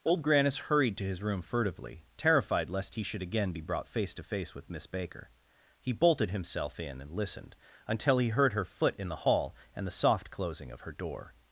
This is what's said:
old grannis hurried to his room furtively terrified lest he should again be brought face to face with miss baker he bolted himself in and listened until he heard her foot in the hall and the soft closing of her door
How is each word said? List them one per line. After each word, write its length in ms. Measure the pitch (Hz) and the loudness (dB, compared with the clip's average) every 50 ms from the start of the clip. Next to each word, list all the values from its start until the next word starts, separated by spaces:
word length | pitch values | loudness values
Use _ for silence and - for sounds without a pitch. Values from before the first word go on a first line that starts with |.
| _ | _
old 200 | 165 175 175 143 | 2 2 2 4
grannis 340 | 151 151 143 139 143 139 | 4 4 6 4 4 0
hurried 400 | - - - 151 147 139 117 98 | -2 -2 2 2 4 4 2 0
to 60 | - 101 | -2 -2
his 180 | 95 95 87 | -2 -2 -2
room 220 | 101 104 101 92 | -2 -2 -2 -2
furtively 640 | 85 - - 120 113 98 87 - 62 57 57 80 - _ _ | -2 -2 -2 0 0 0 -2 -4 -12 -12 -12 -14 -18 _ _
terrified 540 | - - 160 165 139 113 - 104 87 85 - | 0 2 4 4 4 4 2 0 0 0 0
lest 260 | 92 95 - - - | -2 -4 -4 -4 -6
he 80 | 113 101 | -6 -4
should 180 | - - 98 | -4 -4 -6
again 300 | 92 87 101 110 101 95 | -6 -2 0 0 0 0
be 80 | 85 80 | -2 -4
brought 260 | 80 82 87 76 - | -4 -2 -4 -4 -4
face 280 | - - 120 101 - - | -4 -4 -4 -4 -2 -6
to 100 | - - | -10 -6
face 320 | - 107 101 90 - - | -6 -4 -4 -4 -6 -8
with 140 | 69 - - | -12 -12 -10
miss 160 | 85 78 - | -10 -10 -8
baker 440 | - - 92 90 85 - - - - _ _ _ _ _ _ _ _ _ _ | -6 -6 -6 -6 -6 -8 -16 -18 -18 _ _ _ _ _ _ _ _ _ _
he 100 | _ 127 | _ -4
bolted 400 | 120 - 175 175 156 - 117 90 | 2 4 6 6 6 4 0 0
himself 480 | 95 98 90 - - 85 76 73 - - | 0 -2 -2 -2 -2 -2 -4 -4 -4 -8
in 220 | 82 71 67 65 | -8 -8 -8 -10
and 100 | 69 73 | -10 -6
listened 460 | 82 98 104 95 - - - - - _ - - - - _ - | -4 -2 -2 -2 -4 -8 -12 -16 -20 _ -20 -20 -20 -16 _ -4
until 300 | 113 107 - 147 131 127 | -4 0 4 4 4 4
he 100 | 123 113 | 4 2
heard 240 | 110 127 139 131 | 4 4 2 2
her 120 | 104 107 92 | 2 0 -4
foot 300 | - - - 165 139 - | -4 -2 2 2 2 2
in 120 | - 95 90 | 0 -6 -6
the 160 | 82 - - | -6 0 2
hall 320 | 135 117 90 73 67 - - - - _ | 4 4 4 2 -2 -8 -14 -20 -12 _
and 100 | 104 98 | -6 -4
the 140 | 92 - - | -4 -2 2
soft 320 | - 131 110 95 - - | 4 4 4 4 0 -10
closing 400 | - - 95 87 80 - 73 62 | -6 -4 -4 -4 -4 -6 -10 -12
of 120 | 60 - | -12 -12
her 100 | - 82 | -12 -12
door 420 | 71 - 85 82 71 - - - - _ _ _ | -8 -6 -6 -6 -6 -8 -10 -14 -18 _ _ _